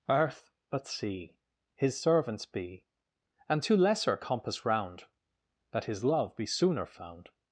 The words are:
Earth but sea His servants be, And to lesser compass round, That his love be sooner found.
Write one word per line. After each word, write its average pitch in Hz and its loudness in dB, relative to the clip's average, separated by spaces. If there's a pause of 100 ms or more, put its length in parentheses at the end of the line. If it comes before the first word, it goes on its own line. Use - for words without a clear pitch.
Earth 143 0 (200)
but - -4
sea 95 -6 (380)
His 135 -2
servants 151 2
be, 90 -8 (600)
And 151 0
to 220 4
lesser 190 4
compass - -4
round, 101 -2 (640)
That 113 -2
his 107 -4
love 135 0
be 110 -4
sooner 143 0
found. 87 -16 (220)